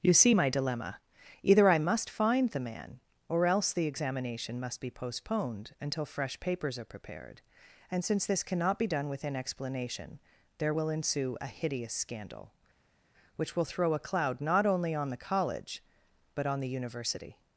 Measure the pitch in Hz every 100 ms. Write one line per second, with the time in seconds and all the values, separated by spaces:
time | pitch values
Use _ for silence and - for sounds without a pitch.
0 | - 175 240 214 139 135 131 120 92 -
1 | _ _ - - - 196 202 160 160 220
2 | - - 220 254 247 139 123 113 62 131
3 | _ _ _ 165 175 196 - - 160 135
4 | 143 135 127 117 - 123 123 - 127 -
5 | 123 - - 220 139 107 107 - 147 160
6 | 147 - 135 - 180 180 147 123 110 -
7 | - 78 62 - _ _ - - - 180
8 | - 202 - 190 - 180 175 - 220 156
9 | 143 143 147 135 127 - 135 131 123 -
10 | 80 - _ _ _ - 151 156 156 156
11 | 151 147 131 123 113 - 160 131 113 -
12 | - 113 101 53 50 _ _ _ _ _
13 | _ _ _ - 156 - 160 - 170 151
14 | - 185 143 123 147 185 208 185 170 151
15 | 143 123 - 196 151 71 - - _ _
16 | _ _ _ - 139 139 131 131 123 120
17 | 120 - - - _